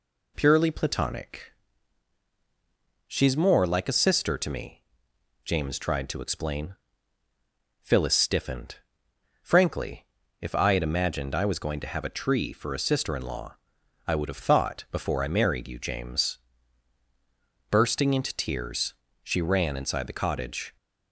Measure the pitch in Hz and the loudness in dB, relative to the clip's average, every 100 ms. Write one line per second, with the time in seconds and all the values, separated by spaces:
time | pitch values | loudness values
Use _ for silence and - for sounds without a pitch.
0 | _ _ _ - 147 156 165 - 147 - | _ _ _ 2 6 6 4 0 -2 0
1 | - 120 - - - _ _ _ _ _ | -2 -4 -10 -18 -18 _ _ _ _ _
2 | _ _ _ _ _ _ _ _ _ _ | _ _ _ _ _ _ _ _ _ _
3 | _ - 139 135 185 139 90 90 110 - | _ 2 4 6 4 6 4 2 0 2
4 | - 180 - 69 - 123 113 - _ _ | 2 2 0 -2 -4 -6 -8 -16 _ _
5 | _ _ _ _ - 82 69 67 - 73 | _ _ _ _ -2 -2 -2 -4 -2 -2
6 | 67 67 62 - 78 73 78 95 _ _ | -2 -8 -6 -4 -2 -2 -6 -10 _ _
7 | _ _ _ _ _ _ _ _ - 110 | _ _ _ _ _ _ _ _ 2 4
8 | 73 - - 92 - 62 58 - _ _ | 4 2 2 0 -2 -8 -10 -18 _ _
9 | _ _ _ _ - 175 180 - 55 - | _ _ _ _ 4 4 4 0 -8 -10
10 | _ _ _ _ 90 - 98 95 80 87 | _ _ _ _ -4 2 4 4 2 0
11 | 90 78 69 78 101 87 76 76 - - | 0 -2 -4 -2 0 -2 -4 -4 -6 -6
12 | 71 - - 135 - - 73 67 - 147 | -6 -4 0 0 0 -6 -6 -4 -2 -2
13 | - 69 64 60 53 - _ _ _ _ | 0 -4 -4 -8 -10 -16 _ _ _ _
14 | - 80 73 69 - 143 55 - - - | -2 -2 -2 -4 2 2 2 -6 -8 -6
15 | - 71 69 92 104 65 60 60 - 60 | -2 -2 0 2 2 0 -6 -8 -6 -6
16 | 60 60 - - _ _ _ _ _ _ | -4 -4 -4 -6 _ _ _ _ _ _
17 | _ _ _ _ _ _ _ 104 117 - | _ _ _ _ _ _ _ 4 4 2
18 | 139 135 - - - 67 60 57 - _ | 2 2 -2 -6 -4 -4 -4 -6 -6 _
19 | _ _ - 92 82 95 80 67 69 71 | _ _ -4 -2 2 2 2 -2 -4 -4
20 | 64 - 90 69 62 - - _ _ _ | -4 -4 -2 -2 -4 -8 -12 _ _ _
21 | _ | _